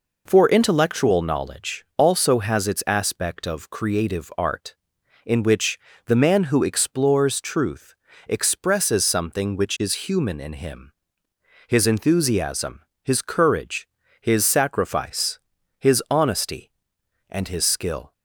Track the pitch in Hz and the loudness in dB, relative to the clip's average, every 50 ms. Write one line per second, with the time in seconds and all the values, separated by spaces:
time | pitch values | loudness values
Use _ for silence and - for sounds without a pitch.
0 | _ _ _ _ _ - - 190 175 - - 220 226 - 175 147 156 165 - - | _ _ _ _ _ 4 6 6 6 8 4 4 4 4 2 2 2 0 0 0
1 | - 117 95 87 85 82 78 69 69 67 67 - - - - - _ _ _ - | 2 2 2 2 2 0 -2 -4 -4 -8 -12 -12 -12 -12 -12 -12 _ _ _ 2
2 | 139 170 185 - - 151 127 120 98 113 113 107 92 104 95 - - - 104 104 | 2 2 4 2 2 2 2 2 0 0 0 0 0 -2 -4 -2 -2 0 -2 0
3 | 101 - - _ 92 87 - - - 92 80 73 - _ - - 113 107 101 104 | -2 -4 -6 _ -6 -6 -6 -8 -8 -8 -8 -8 -10 _ -10 -6 -4 -2 0 0
4 | 113 104 95 85 76 - - - 90 76 - - _ - _ _ _ _ _ _ | 0 -2 -4 -6 -8 -8 -6 -4 -2 -2 -4 -6 _ -20 _ _ _ _ _ _
5 | _ _ _ _ _ - 117 117 104 110 110 101 - - - _ _ - - _ | _ _ _ _ _ -2 0 2 4 4 2 2 2 -6 -6 _ _ -20 -20 _
6 | _ - 117 120 135 160 190 202 185 135 143 135 85 87 - - - - _ 131 | _ 0 2 4 4 4 4 2 2 2 2 2 2 0 0 -2 -4 -4 _ 0
7 | 135 139 139 139 139 139 - - - - - 165 135 87 71 - _ - _ _ | 2 2 4 4 2 0 -2 -4 -10 -6 -4 -4 -4 -4 -6 -10 _ -20 _ _
8 | _ _ - - - - 110 - - - - _ - 180 196 202 - - 120 98 | _ _ -20 -20 -6 -6 -4 -2 -2 -4 -4 _ -2 -2 -2 0 0 0 0 0
9 | - - - 92 85 82 _ 98 98 101 101 92 101 - - - 107 95 - - | 0 0 0 -2 -4 -4 _ -4 -4 -4 -2 -2 -2 -4 -2 -4 -4 -4 -4 -6
10 | - - 190 190 147 104 82 71 69 76 78 69 76 80 65 64 65 69 _ _ | -4 -2 -2 -2 0 -2 -4 -6 -10 -12 -12 -10 -12 -12 -12 -14 -20 -20 _ _
11 | _ _ _ _ _ _ _ _ _ _ _ _ _ _ 120 120 104 113 110 104 | _ _ _ _ _ _ _ _ _ _ _ _ _ _ 2 2 4 2 0 2
12 | - 151 165 175 156 131 113 95 80 71 67 - - 69 62 65 _ _ _ _ | 2 2 2 2 2 2 0 0 -2 -4 -6 -8 -8 -10 -12 -14 _ _ _ _
13 | _ - 131 - - - - - 165 156 113 80 60 - - - - _ _ _ | _ -2 -2 -2 -4 -6 0 2 2 2 2 0 -4 -8 -12 -12 -12 _ _ _
14 | _ _ _ _ _ 117 113 110 101 - - 147 135 139 - - 92 - - 78 | _ _ _ _ _ 0 0 2 2 2 2 0 0 0 -2 -4 -4 -2 -4 -6
15 | 65 - - - - - - _ _ _ _ _ _ _ _ _ - 135 131 120 | -6 -6 -8 -6 -6 -6 -6 _ _ _ _ _ _ _ _ _ 2 2 4 4
16 | - _ 139 156 160 131 95 - - - - 65 - _ _ _ _ _ _ _ | 0 _ 0 2 2 2 0 -4 -6 -6 -10 -14 -14 _ _ _ _ _ _ _
17 | _ _ _ _ _ _ - 98 95 85 92 82 - - - - - 90 78 67 | _ _ _ _ _ _ -6 -6 -6 -4 -4 -2 0 0 -2 -2 -4 -6 -6 -6
18 | - - _ _ | -10 -14 _ _